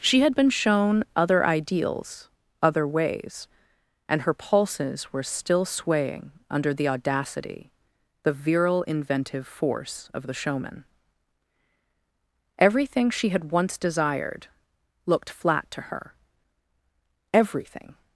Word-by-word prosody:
She 260 0 +7
had 300 0 +5
been 275 +1 +5
shown 210 -3 +3
other 175 +2 +4
ideals 160 +2 -2 0.4
other 155 -2 +4
ways 160 +2 -3 0.6
and 155 0 +1
her 165 - +2
pulses 190 -5 -1
were 135 0 -3
still 175 +7 0
swaying 155 -6 -2 0.2
under 145 0 0
the 145 +1 -1
audacity 135 +1 -4 0.5
the 155 - +2
virile 170 +5 +2
inventive 140 -4 -3
force - - -5
of - - -9
the 130 - -6
showman. 135 0 -5 1.7
Everything 255 +4 +4
she 235 -2 0
had 180 -6 -2
once 175 +2 +1
desired 155 -6 -2 0.6
looked - - +1
flat - - 0
to - - -10
her; - - -11 1.2
everything 220 +1 +1
160 Hz, 110 wpm, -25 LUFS, 145-200 Hz, 1.7 s, She